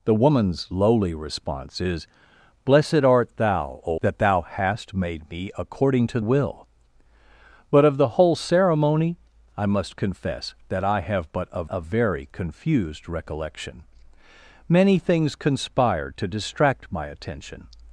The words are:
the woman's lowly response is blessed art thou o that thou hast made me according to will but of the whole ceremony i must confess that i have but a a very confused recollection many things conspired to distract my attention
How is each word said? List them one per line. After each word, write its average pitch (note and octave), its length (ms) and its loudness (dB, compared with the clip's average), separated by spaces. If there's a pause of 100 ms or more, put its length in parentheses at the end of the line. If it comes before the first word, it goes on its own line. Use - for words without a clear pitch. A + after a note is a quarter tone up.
the A2+ 120 2
woman's A2 560 2
lowly G2 420 2
response D2 680 -10
is F2+ 280 -4 (580)
blessed D3 380 4
art B2+ 340 2
thou E2 460 -2
o E2 180 -2
that G2 180 -2
thou G2 220 4
hast - 520 -4
made F2 380 -4
me F2 260 -10
according B2 520 0
to A#2+ 120 -4
will A#2+ 520 -2 (1000)
but C#3+ 140 6
of D3 140 4
the C3+ 180 2
whole F3 220 4
ceremony E3 800 2 (400)
i G#2 80 -2
must G2+ 320 -2
confess - 580 -6 (140)
that F#2 160 -4
i G2+ 160 0
have F2+ 320 -4
but F2+ 180 -6
a F2 180 -6
a F#2 140 -6
very E2 500 -2
confused F2+ 800 -4
recollection D#2 720 -8 (880)
many F#3+ 300 6
things D#3+ 360 0
conspired A2+ 840 -2
to G2+ 100 -4
distract G#2+ 640 -2
my D#2 140 -6
attention - 600 -14 (260)